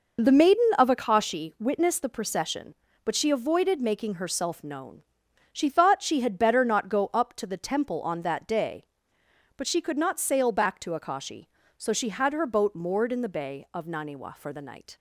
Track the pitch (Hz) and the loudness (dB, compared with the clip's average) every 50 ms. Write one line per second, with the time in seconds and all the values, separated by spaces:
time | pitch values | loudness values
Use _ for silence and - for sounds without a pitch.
0 | _ _ _ - 226 269 269 277 330 359 403 440 480 453 - - 254 247 254 - | _ _ _ 2 4 6 8 8 8 8 8 6 6 4 6 4 4 4 4 0
1 | - - 220 214 208 - - 160 156 160 _ _ 220 247 294 - 339 349 330 - | 2 2 2 2 2 0 -6 -8 -8 -10 _ _ -4 -4 0 2 2 0 2 -2
2 | - 240 - - 214 - - 180 160 - - - - - - _ _ _ _ _ | -6 -6 -6 -6 -6 -4 -2 -4 -4 -4 -6 -10 -10 -14 -20 _ _ _ _ _
3 | _ 226 214 - - 302 285 247 226 294 320 349 370 381 381 285 247 220 214 202 | _ -4 -2 0 2 2 0 0 0 0 2 2 2 2 0 0 0 -2 -2 -2
4 | 226 214 196 165 190 170 - - 180 170 160 - - 147 143 135 135 117 - - | -4 -8 -6 -6 -6 -6 -4 -4 -4 -4 -6 -8 -12 -12 -12 -12 -14 -16 -20 -20
5 | _ _ _ _ _ _ _ _ _ _ _ - 311 277 - - 339 381 403 - | _ _ _ _ _ _ _ _ _ _ _ -2 -2 2 4 6 6 6 4 2
6 | - - 330 277 233 247 196 175 233 226 233 254 254 233 220 202 - 190 214 202 | 0 -2 0 0 0 -2 0 2 2 4 4 4 2 4 2 0 0 0 -2 -2
7 | 196 - - 220 240 _ - - - 180 190 180 - - 262 285 285 - 175 147 | 0 0 0 -2 -2 _ -4 -14 -10 -10 -10 -10 -6 -4 -2 -2 -2 -2 -4 -6
8 | - 160 170 170 170 175 160 - - - 220 220 165 120 - - _ _ _ _ | -4 -4 -6 -4 -2 -4 -4 -4 -4 -2 0 0 0 -2 -6 -12 _ _ _ _
9 | _ _ _ _ _ _ _ _ _ _ _ - 262 - - 339 - - 302 277 | _ _ _ _ _ _ _ _ _ _ _ -8 -6 -2 -2 -2 -2 -2 -2 0
10 | 320 370 - - - - 285 269 254 240 202 220 214 190 - _ - 180 165 156 | 0 -2 -2 -4 -2 -2 0 2 2 2 2 2 0 0 -2 _ -8 -8 -8 -6
11 | - - 139 135 - - - 107 110 _ _ _ _ _ _ _ - - 214 - | -6 -8 -8 -8 -10 -12 -16 -16 -20 _ _ _ _ _ _ _ -4 -4 -2 -2
12 | 269 220 185 - 269 285 294 302 330 247 214 214 208 202 _ 170 170 175 185 208 | -2 -6 -4 -2 -2 -2 0 -2 -4 0 2 2 2 2 _ -4 -6 -2 0 0
13 | 233 240 247 247 240 214 165 156 143 135 139 139 - _ - 180 156 170 165 156 | 0 -2 -2 -4 -4 -6 -6 -6 -6 -6 -10 -12 -14 _ -12 -10 -8 -8 -8 -8
14 | 151 151 143 135 113 90 - - - 147 143 147 143 127 110 - - - - _ | -8 -10 -12 -12 -14 -14 -16 -12 -12 -12 -12 -12 -14 -16 -18 -18 -20 -20 -20 _